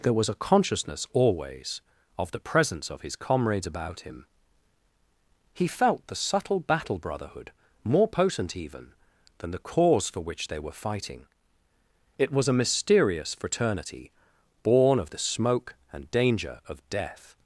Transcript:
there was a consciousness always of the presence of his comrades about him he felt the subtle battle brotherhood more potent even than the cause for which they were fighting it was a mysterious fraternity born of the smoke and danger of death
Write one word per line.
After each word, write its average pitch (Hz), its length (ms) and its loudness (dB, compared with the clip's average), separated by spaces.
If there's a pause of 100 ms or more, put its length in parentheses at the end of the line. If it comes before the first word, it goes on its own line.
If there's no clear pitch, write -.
there 127 100 2
was 110 160 2
a 107 60 -4
consciousness 113 760 2
always 76 680 0 (360)
of 90 140 -6
the - 80 -8
presence - 500 0
of 71 120 -10
his - 140 -10
comrades 110 520 0
about 82 340 -8
him 64 240 -16 (1300)
he 180 140 0
felt 226 400 0
the - 80 -10
subtle - 440 -2
battle 151 380 -2
brotherhood 71 540 -10 (320)
more 165 240 4
potent 175 500 -2
even 65 360 -12 (460)
than 87 120 -8
the 90 140 -10
cause 165 440 4
for 92 120 -8
which 80 260 -8
they 78 120 -8
were 76 120 -8
fighting 98 540 -8 (920)
it 135 140 2
was 139 160 2
a 135 60 4
mysterious 123 840 2
fraternity - 760 -4 (520)
born 131 340 6
of 85 140 -4
the - 60 -12
smoke - 580 -2 (180)
and 71 180 -14
danger 110 560 0
of 78 100 -10 (120)
death - 460 -8 (100)